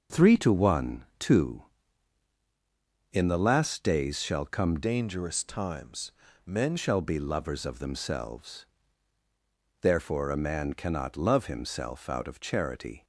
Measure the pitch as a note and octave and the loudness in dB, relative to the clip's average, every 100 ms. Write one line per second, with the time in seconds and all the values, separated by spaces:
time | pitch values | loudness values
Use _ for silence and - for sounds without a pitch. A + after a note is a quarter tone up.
0 | _ - F#3 A#3 - F#2 G2+ D2+ B1 B1 | _ 6 8 8 6 6 4 4 0 -6
1 | - _ - A2+ C2 A#1 - _ _ _ | -14 _ 4 4 4 -6 -18 _ _ _
2 | _ _ _ _ _ _ _ _ _ _ | _ _ _ _ _ _ _ _ _ _
3 | _ G2 F2+ E2+ G#2 C#3 D#3 - G#2+ D#2 | _ 0 2 4 4 2 0 -2 0 0
4 | C#2 D2 - D2+ D2 - F2 D#2+ A2 A#2+ | 0 -4 -4 -4 -4 -2 0 0 0 -2
5 | A2+ F2+ F2 - - A2+ F#2+ D2+ B1 - | -2 -4 -4 -6 -6 -6 -6 -6 -10 -14
6 | - _ - _ - G2+ C#3 E3 - G2 | -14 _ -20 _ -6 -2 -2 -2 0 0
7 | D#2 D#2 C#2+ D2+ C#2+ C#2+ C#2+ B1 C#2 C#2 | 0 -2 -2 -4 -4 -6 -6 -6 -8 -6
8 | - C#2 A1+ A#1+ - - - _ _ _ | -6 -6 -6 -12 -16 -20 -20 _ _ _
9 | _ _ _ _ _ _ _ _ F#2 E2+ | _ _ _ _ _ _ _ _ 2 2
10 | - D2 C#2+ C#2+ D2 D#2 D2 C#2 F2 D#2 | 0 -4 -2 -2 -2 -2 -4 -4 -4 -4
11 | C2+ C#2 F2+ C3+ - A#1+ A#1+ - B1 B1+ | -4 -2 2 2 0 -8 -8 -8 -8 -10
12 | - B1+ C2+ - - G#2+ D2+ B1 B1 A1+ | -6 -6 -6 -10 -4 -2 -2 -6 -12 -12